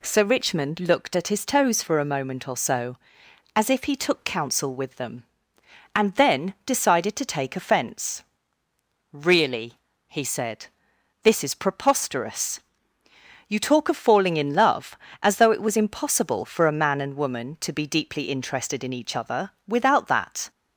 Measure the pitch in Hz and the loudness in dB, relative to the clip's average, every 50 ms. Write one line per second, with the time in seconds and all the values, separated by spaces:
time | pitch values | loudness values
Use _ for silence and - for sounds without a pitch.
0 | - - - 214 208 202 254 254 - - - 165 139 143 160 170 180 170 175 - | -8 0 2 2 4 4 2 0 0 -2 -2 -2 -4 -4 -4 -4 0 0 0 0
1 | _ - - 180 - - 208 202 - - - 285 277 254 220 - - - 165 151 | _ -4 -4 -4 -2 -2 -4 -4 -4 0 2 2 4 4 0 -2 0 0 0 0
2 | 147 147 143 139 135 131 131 127 - 139 127 - - - 135 120 120 123 127 _ | 2 0 -2 -2 -2 -4 -8 -8 -8 -8 -6 -4 -2 -2 0 -2 -2 -6 -10 _
3 | _ _ _ _ - - - _ _ _ _ 220 214 - 269 254 - - 277 - | _ _ _ _ -20 -20 -20 _ _ _ _ 0 2 2 0 0 0 -4 -4 -2
4 | - - 269 _ _ - - 180 151 131 - - - 139 131 127 135 131 _ - | -2 -4 -4 _ _ -4 -4 -4 -4 -2 -2 -2 -2 -4 -4 -4 -6 -6 _ -10
5 | 127 113 117 120 - _ _ _ _ _ _ _ _ _ - - - _ _ 208 | -10 -8 -8 -14 -16 _ _ _ _ _ _ _ _ _ -20 -20 -20 _ _ 0
6 | 208 202 180 - 277 269 160 127 156 190 - _ _ - 262 - - 208 175 170 | 0 0 4 4 4 4 4 2 0 -6 -8 _ _ -4 -2 0 4 4 4 4
7 | 175 208 - - 277 - - 156 135 131 - 185 - - 220 175 123 107 - - | 2 -2 -4 -4 -8 -4 -4 -4 -4 -4 -6 -10 0 0 0 0 0 -4 -8 -10
8 | - - - - _ _ _ _ _ _ _ _ _ _ _ _ _ _ _ _ | -8 -8 -8 -10 _ _ _ _ _ _ _ _ _ _ _ _ _ _ _ _
9 | _ _ - 143 147 180 180 170 156 131 123 113 113 120 - _ _ _ _ _ | _ _ -20 -2 4 4 6 6 4 2 -2 -6 -8 -10 -16 _ _ _ _ _
10 | _ _ - 156 135 - - - 123 113 107 _ - - _ _ _ _ _ _ | _ _ -6 -6 -4 -4 -4 -4 -4 -6 -6 _ -16 -20 _ _ _ _ _ _
11 | _ _ _ _ _ 220 220 - - 131 - _ - 196 - - - 277 277 - | _ _ _ _ _ 4 4 4 -4 -6 -8 _ -4 -4 -4 0 0 2 2 2
12 | - - - 135 107 107 - - - - - - _ _ _ _ _ _ _ _ | -2 -4 -6 -6 -6 -6 -6 -6 -6 -6 -6 -10 _ _ _ _ _ _ _ _
13 | _ _ _ _ _ - - - _ _ 208 214 - - 294 311 294 - 311 - | _ _ _ _ _ -20 -20 -20 _ _ -4 -4 2 4 4 4 4 2 -4 0
14 | - 254 214 202 190 185 170 156 143 143 143 180 226 185 - - - - - _ | 4 6 6 6 6 2 0 0 -2 0 4 4 4 4 4 0 -6 -14 -20 _
15 | - - - - - 208 202 - 233 226 220 - 208 220 202 226 214 208 - - | -20 -20 -12 0 0 0 6 6 6 6 6 2 0 -2 0 0 0 0 -2 -6
16 | - 285 - - 185 - 123 95 - - - - 170 156 151 151 156 147 143 143 | -4 -2 0 -2 0 0 -2 -4 -4 -6 0 2 2 2 4 2 0 0 0 -2
17 | 139 139 139 143 147 131 123 117 120 131 156 _ - - 147 - 151 139 - 160 | -4 -6 -4 -4 -4 -4 -2 -6 -6 -10 -10 _ -8 -6 -6 -6 -6 -2 -2 -2
18 | - _ - 151 139 - 139 131 127 - 143 131 - - 147 123 135 127 127 123 | -2 _ -8 -8 -6 -4 -4 -6 -4 -4 -6 -6 -4 -4 -6 -6 -6 -6 -8 -8
19 | 113 - - 127 113 - 123 131 185 190 _ _ _ - 226 240 - 269 277 - | -8 -6 -6 -6 -6 -4 -4 -6 -6 -6 _ _ _ -2 -2 0 2 4 2 2
20 | - - 139 110 92 - _ - - - _ _ _ _ _ | 2 2 0 0 0 -4 _ -12 -12 -12 _ _ _ _ _